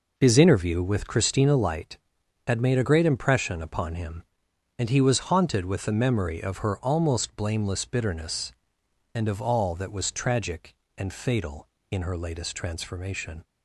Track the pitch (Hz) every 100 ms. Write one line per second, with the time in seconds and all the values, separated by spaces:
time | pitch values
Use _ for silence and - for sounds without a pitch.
0 | _ _ 131 113 175 110 87 85 90 101
1 | - 117 - - 139 143 98 80 - -
2 | _ _ _ _ - 117 123 131 120 151
3 | 170 135 - 131 - 85 80 - 85 85
4 | 85 82 - _ _ _ _ - 117 139
5 | 131 123 - 180 175 104 90 95 - 107
6 | 127 113 87 82 98 92 107 98 127 156
7 | 165 117 - - 104 110 101 95 - 123
8 | 110 82 80 - - _ _ _ _ _
9 | _ 117 107 101 113 120 95 87 95 104
10 | - - 127 120 98 80 - _ _ -
11 | 98 - - 117 78 73 - _ _ 98
12 | 87 87 85 80 - - 90 87 - 92
13 | 92 95 - 82 - _